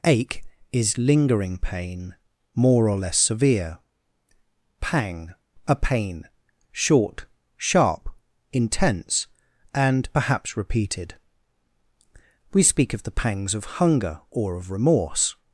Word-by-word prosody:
Ache 135 -7 +2 0.3
is 115 -4 +1
lingering 120 -8 +2
pain, 90 0 -9 0.4
more 120 -2 +5
or 100 - 0
less 90 -4 -2
severe; 110 - +3 1.0
pang, 85 -2 -4 0.3
a - - +4
pain 100 -10 -4 0.4
short, - - +2 0.3
sharp, - - +2 0.4
intense, 120 -4 0 0.5
and 130 -2 +1
perhaps - - -1
repeated. 95 -6 -4 1.4
We 195 -1 +6
speak 145 -8 +5
of 110 - -6
the - - -8
pangs 100 -3 -2
of 105 - -7
hunger 130 - 0
or 100 -7 -4
of 90 +1 -11
remorse. 145 +11 +2
110 Hz, 105 wpm, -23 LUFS, 90-130 Hz, 1.4 s, We